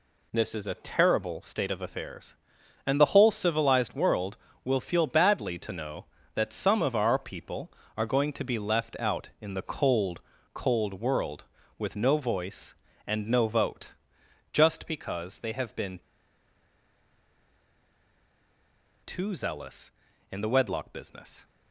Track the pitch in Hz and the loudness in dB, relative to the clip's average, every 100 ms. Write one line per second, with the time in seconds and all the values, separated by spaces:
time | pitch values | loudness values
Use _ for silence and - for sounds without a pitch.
0 | _ _ _ 113 110 110 98 92 - - | _ _ _ 0 0 -2 -6 -8 -4 2
1 | 180 131 90 82 - - 98 92 92 92 | 4 4 0 -8 -6 -4 -2 -2 -4 -6
2 | 78 - - - _ _ _ _ - 143 | -8 -10 -16 -20 _ _ _ _ -2 4
3 | 147 202 220 - 180 151 143 127 120 131 | 6 8 6 4 0 2 4 2 0 0
4 | 180 104 92 - _ _ 127 135 - 175 | 0 0 -2 -8 _ _ -2 -2 0 0
5 | 151 156 185 190 101 87 - 90 76 78 | 2 4 4 2 -4 -6 -8 -8 -8 -10
6 | - _ _ - 110 - 190 220 151 110 | -14 _ _ -2 -2 2 2 2 2 2
7 | 107 135 - 92 - 90 165 - - - | 2 2 -2 -12 -6 -8 -8 -16 -14 -4
8 | 110 139 147 - 127 117 104 113 - - | 0 0 0 -4 -4 -2 0 0 -2 -4
9 | 113 87 - _ 104 95 - - 139 120 | -2 -2 -6 _ -6 -6 -6 0 2 4
10 | 95 87 _ _ _ - 135 120 104 95 | 0 -4 _ _ _ -4 0 0 0 -2
11 | 120 127 80 73 - _ _ _ 101 101 | -2 0 -2 -6 -14 _ _ _ -4 0
12 | 120 151 127 95 92 - - - _ _ | 2 2 0 -2 -4 -8 -14 -18 _ _
13 | - 107 107 123 113 113 92 - - - | -4 -4 2 2 4 2 0 -2 -18 -20
14 | _ _ _ _ _ - 156 - - 160 | _ _ _ _ _ 4 4 4 -8 -8
15 | - 87 90 - 113 123 120 - 98 92 | -4 -4 -6 -8 -6 -4 -6 -4 -4 -6
16 | _ _ _ _ _ _ _ _ _ _ | _ _ _ _ _ _ _ _ _ _
17 | _ _ _ _ _ _ _ _ _ _ | _ _ _ _ _ _ _ _ _ _
18 | _ _ _ _ _ _ _ _ _ _ | _ _ _ _ _ _ _ _ _ _
19 | - - 202 180 95 76 69 - - _ | -10 -4 -4 -2 -4 -4 -10 -12 -14 _
20 | _ _ _ 98 107 131 113 82 - 76 | _ _ _ -4 2 2 2 -2 -4 -12
21 | - - - - - _ _ | -12 -16 -16 -16 -18 _ _